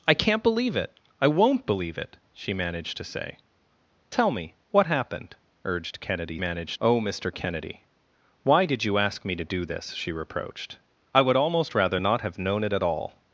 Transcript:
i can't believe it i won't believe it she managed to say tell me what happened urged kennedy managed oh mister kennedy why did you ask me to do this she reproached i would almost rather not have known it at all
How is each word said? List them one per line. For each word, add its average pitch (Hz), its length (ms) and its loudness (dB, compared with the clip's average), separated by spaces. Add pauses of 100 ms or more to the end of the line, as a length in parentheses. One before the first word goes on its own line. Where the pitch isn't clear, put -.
i 156 80 6
can't 220 260 2
believe 226 340 2
it - 240 -4 (200)
i 135 80 4
won't 208 400 4
believe 87 300 -2
it 80 200 -10 (160)
she - 220 -6
managed 85 420 -4
to - 60 -8
say - 340 -8 (720)
tell 226 220 2
me 90 240 -6 (160)
what 196 160 4
happened 139 480 -4 (280)
urged 87 360 -4
kennedy 85 400 -4
managed 85 420 -6
oh 117 220 4
mister 98 280 -4
kennedy - 540 -8 (600)
why 156 200 6
did 127 220 -2
you 101 100 2
ask 101 300 0
me 92 100 -2
to 85 80 -6
do 90 220 -4
this - 260 -8
she - 220 -6
reproached - 640 -8 (360)
i 135 60 8
would 127 160 4
almost 160 380 0
rather 95 260 2
not 101 220 2
have 98 180 -6
known 98 240 0
it 104 100 0
at 95 120 0
all 80 360 -4 (140)